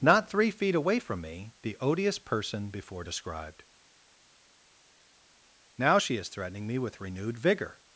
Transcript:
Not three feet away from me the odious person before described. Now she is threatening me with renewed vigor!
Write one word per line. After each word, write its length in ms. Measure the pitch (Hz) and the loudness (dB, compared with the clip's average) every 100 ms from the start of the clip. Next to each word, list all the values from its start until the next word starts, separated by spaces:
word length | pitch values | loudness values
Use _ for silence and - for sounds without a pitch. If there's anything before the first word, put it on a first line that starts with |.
Not 240 | 139 202 - | 8 6 4
three 220 | 196 220 | 2 2
feet 240 | - 196 | 2 0
away 260 | 175 147 233 | 2 2 0
from 220 | - 92 | -2 -6
me 360 | 80 85 107 - | -6 -10 -14 -10
the 140 | 113 101 | -10 -2
odious 380 | 131 165 202 190 | 0 2 0 -2
person 500 | - 110 - 107 101 | -4 -4 -2 -6 -6
before 340 | 101 - 92 | -8 -10 -10
described. 640 | 87 - - 80 78 - - _ _ _ _ _ _ _ _ _ _ _ _ _ _ _ _ _ _ _ _ - | -8 -8 -8 -8 -10 -14 -20 _ _ _ _ _ _ _ _ _ _ _ _ _ _ _ _ _ _ _ _ 0
Now 200 | 135 196 | 4 4
she 200 | - 117 | 4 -4
is 120 | 90 | -4
threatening 380 | - 92 101 107 | -8 -8 -6 -4
me 140 | 127 | -2
with 200 | 120 - | -4 -6
renewed 380 | 95 92 107 117 | -8 -4 -6 0
vigor! 440 | 156 208 - - _ | 2 2 -2 -10 _